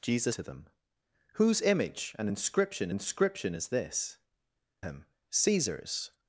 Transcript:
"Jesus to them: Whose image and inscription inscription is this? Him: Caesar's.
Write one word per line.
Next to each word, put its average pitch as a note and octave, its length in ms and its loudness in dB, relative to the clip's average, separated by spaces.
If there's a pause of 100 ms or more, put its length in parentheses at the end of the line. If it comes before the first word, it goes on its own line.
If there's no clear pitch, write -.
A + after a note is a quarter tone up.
"Jesus A#2+ 340 0
to G2 120 -6
them: C#2 240 -12 (680)
Whose A3 260 4
image D3 560 2
and G#2+ 100 -2
inscription G2+ 640 0
inscription G2 640 0
is E2 160 -6
this? - 500 -4 (600)
Him: C#2+ 260 -10 (240)
Caesar's. - 840 0 (160)